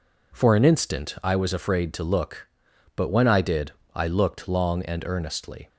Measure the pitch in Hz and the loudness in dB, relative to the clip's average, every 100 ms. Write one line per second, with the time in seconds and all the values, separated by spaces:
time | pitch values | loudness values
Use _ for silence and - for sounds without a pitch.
0 | _ _ _ - 123 107 139 160 - 71 | _ _ _ 2 4 6 6 4 0 -6
1 | 73 - 92 95 92 87 - 90 85 - | -6 -6 -2 0 0 -4 -2 -2 -2 -4
2 | 82 95 78 - - _ _ _ _ - | -2 -2 -2 -10 -20 _ _ _ _ -6
3 | 90 101 123 101 90 80 71 _ _ - | 0 2 4 4 2 -2 -4 _ _ -6
4 | 85 90 95 - - 90 87 87 - 85 | -2 2 0 -2 -4 0 0 -2 -4 -6
5 | - 90 82 - - - - | -4 -6 -6 -8 -12 -16 -16